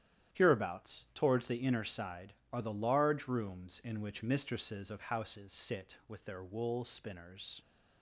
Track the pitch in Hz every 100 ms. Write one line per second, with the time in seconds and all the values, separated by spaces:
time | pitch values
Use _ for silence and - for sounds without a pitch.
0 | _ _ _ - 185 117 95 90 - -
1 | - - 147 127 - 120 131 120 104 -
2 | 98 87 98 - _ 120 110 104 113 139
3 | 151 147 - 123 101 90 90 - 117 110
4 | 104 - 110 139 - 120 - 101 98 104
5 | - 117 110 107 98 - - 104 95 -
6 | - 107 - 92 95 107 117 120 123 -
7 | 104 90 87 95 - - _ _ _ _